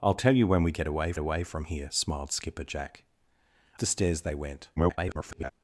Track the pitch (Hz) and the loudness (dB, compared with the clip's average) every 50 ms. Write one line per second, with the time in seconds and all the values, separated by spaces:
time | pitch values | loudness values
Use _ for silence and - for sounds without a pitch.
0 | - 101 95 - - 131 135 127 113 92 95 87 85 85 80 - 80 78 76 78 | 4 2 2 6 4 6 6 6 6 6 6 6 6 4 2 0 -2 -2 0 -2
1 | 78 85 87 80 76 78 78 82 87 - - 80 73 - 82 73 69 71 - - | -2 -2 -2 -2 -2 -2 -2 -4 -4 -6 -6 -8 -6 -6 -6 -8 -6 -4 -4 -2
2 | - - 78 71 71 - - - - - - - 69 - - 73 71 69 - - | -2 -2 -4 -4 -4 -6 -8 -6 -6 -8 -8 -10 -10 -8 -6 -8 -8 -8 -12 -20
3 | _ _ _ _ _ _ _ _ _ _ _ _ _ _ _ - 120 - - - | _ _ _ _ _ _ _ _ _ _ _ _ _ _ _ -4 -2 -2 0 2
4 | 101 87 82 80 - 82 73 73 73 71 71 71 - _ _ 78 82 87 - - | 2 2 2 0 -2 -6 -6 -6 -6 -8 -10 -12 -16 _ _ 2 2 2 2 0
5 | 87 92 - 78 - - - - 82 - _ _ | -4 -4 -4 -8 -10 -12 -12 -10 -10 -12 _ _